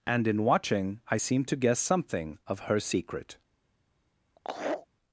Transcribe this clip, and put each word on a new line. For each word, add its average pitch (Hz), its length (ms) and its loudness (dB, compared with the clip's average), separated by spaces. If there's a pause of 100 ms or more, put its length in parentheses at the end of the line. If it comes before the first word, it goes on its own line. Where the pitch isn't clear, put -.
And 120 220 2
in 107 160 2
watching 107 560 2 (100)
I 110 100 2
seemed 131 320 0
to - 80 0
guess 123 240 2
something 87 680 -2
of - 220 -6
her 107 120 2
secret. - 580 -4 (1700)